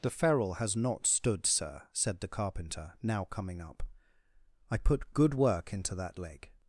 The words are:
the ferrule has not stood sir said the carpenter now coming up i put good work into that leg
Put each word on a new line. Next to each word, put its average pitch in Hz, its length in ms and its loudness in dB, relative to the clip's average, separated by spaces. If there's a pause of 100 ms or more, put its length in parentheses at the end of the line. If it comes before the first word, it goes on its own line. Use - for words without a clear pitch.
the 131 80 -2
ferrule 131 460 2
has 107 200 -2
not 113 300 0
stood - 400 2
sir 71 460 0
said 95 300 -2
the 98 80 -6
carpenter 82 760 -6
now 110 220 0
coming 90 360 -8
up 80 220 -8 (880)
i 113 60 0
put - 360 2
good 143 220 6
work 123 400 2
into 98 220 -4
that 90 240 -6
leg 80 340 -12 (180)